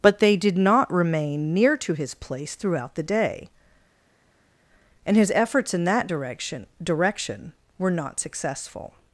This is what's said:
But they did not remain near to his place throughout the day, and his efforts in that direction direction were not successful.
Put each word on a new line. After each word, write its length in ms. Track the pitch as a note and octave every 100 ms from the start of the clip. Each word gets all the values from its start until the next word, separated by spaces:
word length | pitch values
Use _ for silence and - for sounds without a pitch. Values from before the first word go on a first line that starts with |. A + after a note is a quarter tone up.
But 180 | G#3 G3+
they 160 | G#3+
did 220 | G3+ G3+ F3
not 340 | F#3+ A#3+ -
remain 600 | F3+ E3+ D#3+ D3 D3 D3+
near 240 | F3 B3 D4+
to 160 | -
his 220 | D3+ C#3
place 400 | - - C3+ D3
throughout 400 | - G3+ D#3+ B2
the 80 | -
day, 480 | D#3 G#3+ G3 - - _ _ _ _ _ _ _ _ _ _ _ _ _ _ _ -
and 100 | G#3
his 160 | G3+
efforts 380 | - A3+ C#4 -
in 120 | F3+
that 240 | F3 A3+ F#3+
direction 600 | D#3+ C3 A#2 - C3+ - _
direction 720 | E3+ D#3+ F#3 - - G2+ - _ _ -
were 120 | F#3
not 300 | F3 C#3+ -
successful. 760 | D#3 - D3+ C3+ - - - _ _